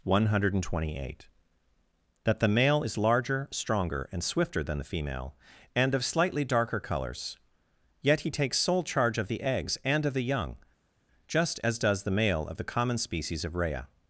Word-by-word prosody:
One 100 +3 +4
hundred 100 -2 +2
twenty 80 -2 -3
eight), 70 -3 -9 1.0
that 110 - +2
the 110 - +4
male 135 +8 +5
is 150 - -4
larger, 120 +6 +2
stronger 85 - -1
and 85 -2 -4
swifter 175 - 0
than 75 -3 -4
the 70 - -6
female, 70 -6 -6 0.4
and 130 +2 +4
of 125 -2 +1
slightly 165 -1 +2
darker 115 -2 +1
colours; 65 -2 -5 0.6
yet 150 +2 +5
he 165 - -3
takes 140 -4 +1
sole 180 0 +3
charge 120 -6 +1
of 110 -4 -1
the 115 - -4
eggs 130 -2 -1
and 150 +3 +2
of 145 - +1
the 135 - 0
young, 125 - -2 0.7
just 165 +1 +1
as 115 0 +2
does 100 -4 +1
the 100 -2 -1
male 95 -8 +2
of - - -9
the - - -6
common 120 0 -1
species 85 -8 -3
of 85 0 -6
Rhea.) 75 -7 -3
110 Hz, 185 wpm, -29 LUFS, 85-135 Hz, 1.0 s, male